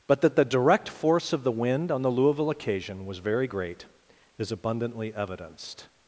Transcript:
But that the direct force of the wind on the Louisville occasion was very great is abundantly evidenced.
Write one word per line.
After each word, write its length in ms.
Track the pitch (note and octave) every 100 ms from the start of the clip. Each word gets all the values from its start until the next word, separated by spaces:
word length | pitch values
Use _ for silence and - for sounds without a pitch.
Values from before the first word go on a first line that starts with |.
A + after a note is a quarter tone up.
| -
But 140 | C#3
that 140 | D#3+
the 100 | -
direct 440 | C3 C3 C3 G#3 -
force 440 | - D#3 E3 -
of 100 | D#3
the 80 | B2+
wind 400 | A2+ A#2+ C3+ E3+
on 100 | C3+
the 100 | C3
Louisville 380 | B2 C#3 D3 D#3
occasion 560 | D3+ - G2 F2+ F#2+
was 140 | F#2+ F#2
very 280 | G2 A2+
great 400 | C3 G2 F2+ F2 - _ _ _ _ -
is 140 | A2
abundantly 600 | G#2+ A2+ A2+ A#2 A2+ A2
evidenced. 760 | G#2+ G2+ F2+ E2 D#2+ - - - _